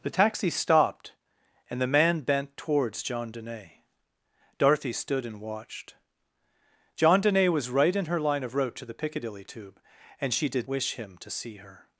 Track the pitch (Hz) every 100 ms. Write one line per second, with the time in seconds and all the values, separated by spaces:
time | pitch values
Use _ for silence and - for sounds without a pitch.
0 | 143 - 214 - 180 - - 160 117 -
1 | - _ _ _ _ _ _ 127 127 143
2 | 165 170 131 139 139 - - 147 120 -
3 | - 120 117 113 113 113 90 _ _ _
4 | _ _ _ _ _ _ 139 147 131 110
5 | - 135 120 107 107 107 113 - - _
6 | _ _ _ _ _ _ _ _ _ -
7 | 160 190 202 196 185 160 123 131 156 190
8 | 156 170 151 143 127 135 127 - 113 113
9 | - 151 117 101 98 113 98 _ _ -
10 | - - 135 - 123 127 117 135 - -
11 | 101 90 104 - 120 104 101 95 _